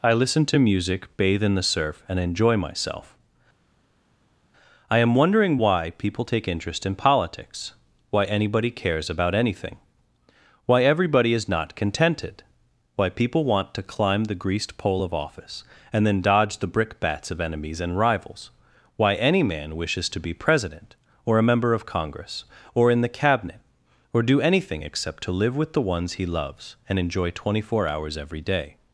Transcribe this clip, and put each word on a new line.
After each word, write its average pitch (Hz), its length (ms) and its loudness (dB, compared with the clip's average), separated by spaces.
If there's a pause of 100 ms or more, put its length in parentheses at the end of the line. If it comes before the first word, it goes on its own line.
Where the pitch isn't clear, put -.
I 117 100 4
listen 131 340 2
to 151 100 2
music, 95 580 2
bathe 98 280 2
in 101 100 2
the 95 80 0
surf 76 480 -4
and 92 100 -2
enjoy 92 380 2
myself. - 580 -8 (1700)
I 113 100 4
am 117 140 4
wondering 175 440 4
why 92 400 2
people 104 260 -4
take 113 240 -2
interest 85 380 -6
in 98 100 -2
politics; - 760 -2 (380)
why 101 120 2
anybody 107 480 0
cares 82 380 -4
about 87 260 -2
anything; 113 440 -2 (880)
why 123 200 4
everybody 143 480 4
is 113 160 0
not 80 260 -2
contented; - 680 -2 (500)
why 95 140 2
people 123 340 0
want 104 320 0
to - 140 -8
climb 104 360 0
the 104 160 -6
greased 98 360 -4
pole 95 260 0
of 90 100 -4
office - 520 -8 (280)
and 107 140 2
then 101 160 2
dodge 101 380 2
the 87 140 -6
brickbats 92 580 -4
of 82 100 -6
enemies 80 400 -6
and 87 160 -4
rivals; 107 540 -2 (440)
why 101 200 2
any 143 260 2
man 78 340 -4
wishes 85 340 -4
to - 100 -8
be 82 160 -6
President, 107 600 -2 (300)
or 110 140 2
a 110 100 4
member 120 240 2
of - 180 -4
Congress, - 540 -8 (300)
or 120 160 6
in 120 100 2
the 120 140 -2
Cabinet, 131 460 0 (520)
or 117 80 4
do 131 180 4
anything 139 440 0
except - 420 -8
to - 80 -4
live 104 240 0
with 156 160 -2
the 123 160 0
ones 87 320 -2
he 87 160 -2
loves, 71 400 -8 (140)
and 98 100 2
enjoy 90 320 0
twenty 104 300 -2
four 107 260 -2
hours 76 300 -6
every 78 240 -10
day. 82 340 -4 (180)